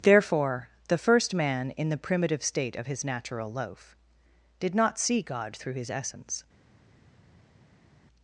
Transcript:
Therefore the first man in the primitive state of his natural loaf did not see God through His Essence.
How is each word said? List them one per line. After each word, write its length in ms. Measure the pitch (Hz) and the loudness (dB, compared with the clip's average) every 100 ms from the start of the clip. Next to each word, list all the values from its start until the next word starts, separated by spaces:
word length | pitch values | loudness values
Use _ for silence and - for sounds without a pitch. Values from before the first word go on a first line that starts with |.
Therefore 680 | 202 208 196 160 139 123 - _ - | 10 8 6 0 0 -4 -10 _ -2
the 100 | |
first 400 | 170 - 233 - | 0 4 4 4
man 360 | 180 147 127 131 | 0 0 0 -4
in 180 | - 156 | -2 -2
the 80 | 151 | -2
primitive 460 | - 185 170 151 | -2 0 0 0
state 340 | - - 127 107 | -2 -2 -4 -6
of 100 | |
his 180 | 123 135 | -8 -6
natural 480 | 139 123 - 120 110 | -4 -6 -6 -8 -6
loaf 460 | 123 110 95 - - _ _ _ _ _ _ | -6 -6 -10 -20 -20 _ _ _ _ _ _
did 140 | 185 | -2
not 260 | 196 220 - | 2 2 0
see 220 | - 240 | 0 0
God 340 | 175 123 110 | -2 -6 -6
through 180 | - 131 | -8 -8
His 180 | 127 117 | -6 -4
Essence. 520 | 120 123 98 - - - _ _ - - - - - - - - - - - - - - _ | -6 -6 -12 -12 -12 -12 _ _ -20 -20 -20 -20 -20 -20 -20 -20 -20 -20 -20 -20 -20 -20 _